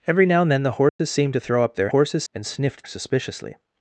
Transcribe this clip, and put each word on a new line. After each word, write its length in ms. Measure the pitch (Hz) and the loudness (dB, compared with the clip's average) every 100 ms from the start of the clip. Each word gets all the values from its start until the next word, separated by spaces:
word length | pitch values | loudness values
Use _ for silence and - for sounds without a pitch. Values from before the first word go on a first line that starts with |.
| - | 0
Every 180 | 170 | 0
now 160 | 185 170 | 2 2
and 100 | 175 | 4
then 120 | 135 | 2
the 160 | 139 - | 0 2
horses 320 | 139 - 160 | 2 2 -4
seemed 220 | - 143 | 0 0
to 60 | 131 | -2
throw 240 | - 120 | 0 0
up 120 | 117 | 0
their 140 | - 98 | 0 2
horses 320 | 139 147 165 - | 2 2 0 -6
and 120 | - | -10
sniffed 380 | 107 - 135 - | -10 -4 -4 -4
suspiciously. 720 | - - - 131 - - 55 - _ _ | -16 -12 -2 -2 -2 -10 -14 -16 _ _